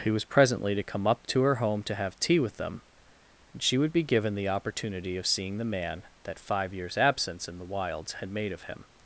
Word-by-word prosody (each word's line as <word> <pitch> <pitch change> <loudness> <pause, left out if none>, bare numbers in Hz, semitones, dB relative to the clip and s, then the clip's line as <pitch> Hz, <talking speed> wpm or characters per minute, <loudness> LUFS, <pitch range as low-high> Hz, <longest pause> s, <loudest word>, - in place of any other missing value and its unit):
He 110 - +2
was 110 0 +1
presently 120 -4 +4
to 100 - -1
come 100 +1 -5
up 120 - +2
to 130 - +3
her 140 +1 +5
home 105 -3 -1
to 110 - -4
have 95 -2 -5
tea 170 0 +5
with 120 -8 -2
them, - - -7 0.7
and - - -14
she 130 - +4
would 155 +3 +2
be 170 -1 +4
given 110 -7 +1
the 100 -1 -2
opportunity 95 -2 -4
of 95 0 -3
seeing 95 +1 +1
the 115 - -4
man 95 -6 -4 0.2
that - - -9
five 95 -2 -2
years' 90 -2 -7
absence 130 -11 +2
in 85 - -12
the 90 - -12
wilds 95 0 -5
had 95 - -9
made 105 -1 -3
of 85 - -10
him. - - -12
105 Hz, 240 wpm, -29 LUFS, 95-115 Hz, 0.7 s, her